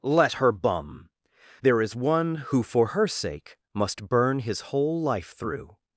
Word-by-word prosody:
Let 155 +5 +4
her 130 -2 +4
bum! 85 -7 -4 0.5
There 125 -4 +5
is 110 +1 -4
one 160 +3 0
who 130 -3 +4
for 115 +1 +2
her 215 +3 +1
sake 75 - -6 0.2
must 105 0 -3
burn 125 +4 +3
his 115 -6 -6
whole 150 +4 0
life 125 - -3
through. - - -8
125 Hz, 160 wpm, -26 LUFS, 110-150 Hz, 0.5 s, There